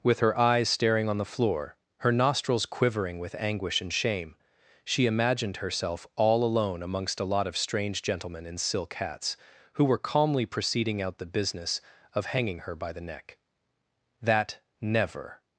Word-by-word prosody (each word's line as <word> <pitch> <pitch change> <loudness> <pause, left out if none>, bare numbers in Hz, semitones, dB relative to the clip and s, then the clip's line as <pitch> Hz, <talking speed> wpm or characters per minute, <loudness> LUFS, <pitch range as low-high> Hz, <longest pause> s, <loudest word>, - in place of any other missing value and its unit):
With 120 -1 +4
her 110 -1 +4
eyes 120 -2 +5
staring 110 -1 +3
on 105 - 0
the 100 - -1
floor, - - -1 0.2
her 120 - +3
nostrils 125 -2 +3
quivering 105 -8 0
with 85 - -8
anguish 105 -5 0
and 90 -2 -8
shame, 90 -7 0 0.5
she 130 - +3
imagined 115 -2 +1
herself 85 - -3
all 110 +2 +5
alone 105 -6 0
amongst 95 +2 -3
a 100 - -1
lot 100 0 +1
of - - -4
strange 100 -4 -1
gentlemen 85 -4 -5
in 85 +1 -11
silk - - -1
hats - - -4 0.4
who 145 - +4
were 125 -5 +4
calmly 150 -2 +2
proceeding 105 +1 0
out 95 -2 -5
the 90 - -9
business 90 -2 -2 0.3
of - - -2
hanging 110 -10 -1
her - - -9
by - - -7
the - - -11
neck. 80 -2 -12 0.8
That, 110 -2 +2 0.2
never! 110 -4 -2
105 Hz, 165 wpm, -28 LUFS, 95-115 Hz, 0.8 s, eyes